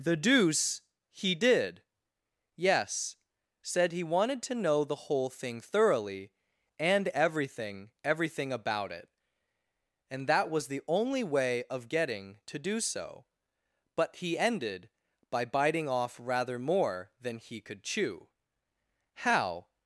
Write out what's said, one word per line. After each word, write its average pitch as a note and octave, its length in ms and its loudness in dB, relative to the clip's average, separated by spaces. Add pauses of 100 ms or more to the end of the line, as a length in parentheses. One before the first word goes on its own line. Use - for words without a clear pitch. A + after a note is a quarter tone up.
"The E3 140 2
deuce F3+ 640 4 (300)
he F#3 240 -2
did!" D#3 480 2 (720)
"Yes. D#3+ 640 0 (460)
Said F3 300 0
he F3 100 -4
wanted G#3 400 0
to A#3+ 200 -4
know D3+ 220 4
the C#3+ 240 -6
whole C3 220 0
thing A#2+ 280 -10
thoroughly, A2 760 0 (440)
and F#3+ 300 2
everything C3 840 -2 (120)
everything D3+ 480 -2
about G#2 400 -4
it, E2+ 160 -14 (1000)
and C3+ 160 -6
that E3 240 2
was D#3 160 -2
the D3 200 -6
only A#3 380 0
way B2+ 460 0
of B2 180 -8
getting G#2+ 560 -2
to - 140 -10
do G3 200 -2
so. E2 460 -6 (680)
But - 220 0
he E3+ 200 -2
ended C3 540 -2 (400)
by A#2+ 160 0
biting C#3+ 420 2
off B2 320 -2
rather B2 380 -2
more B2 600 0
than A#2+ 200 -8
he A2 240 -12
could G#2 200 -12
chew." B2+ 460 -4 (840)
"How?" G#2 540 -2 (160)